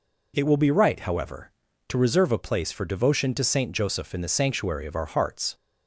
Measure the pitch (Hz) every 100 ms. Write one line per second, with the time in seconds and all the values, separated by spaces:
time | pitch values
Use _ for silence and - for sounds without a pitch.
0 | _ _ _ - 143 147 147 151 196 92
1 | - 87 - 71 - _ _ _ _ 127
2 | 123 151 175 113 - 101 80 - 90 92
3 | 127 147 131 123 127 139 123 - 101 -
4 | - 90 87 - 139 - 98 73 76 80
5 | 78 147 80 - - - _ _